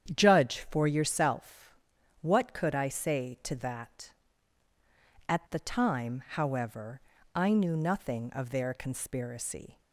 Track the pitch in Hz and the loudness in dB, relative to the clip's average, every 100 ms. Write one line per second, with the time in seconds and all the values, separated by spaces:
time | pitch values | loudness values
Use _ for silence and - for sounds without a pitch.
0 | - 156 202 185 127 - - 156 151 147 | -8 6 8 8 6 -4 -4 0 2 2
1 | 151 - 151 117 - - - _ _ _ | 0 2 2 0 -6 -20 -20 _ _ _
2 | _ _ 156 214 247 - 160 143 139 - | _ _ 2 2 2 -2 -2 0 -2 -2
3 | 165 143 127 - - 135 127 120 117 - | -2 -2 -4 -10 -8 -6 -6 -8 -12 -18
4 | - _ _ _ _ _ _ _ _ _ | -20 _ _ _ _ _ _ _ _ _
5 | _ - - 165 - 160 - - 247 131 | _ -14 -2 -2 -2 -8 -4 0 2 0
6 | 117 123 - - 147 135 117 113 107 135 | -4 -6 -8 -2 0 0 -4 -8 -12 -14
7 | - _ - 175 190 214 180 160 160 196 | -20 _ -8 0 4 4 4 2 0 -2
8 | - 117 120 135 123 135 127 127 131 123 | -2 -4 -4 -6 -4 -2 -2 -4 -6 -6
9 | - 131 120 120 - - - - _ | -6 -6 -6 -8 -8 -10 -14 -20 _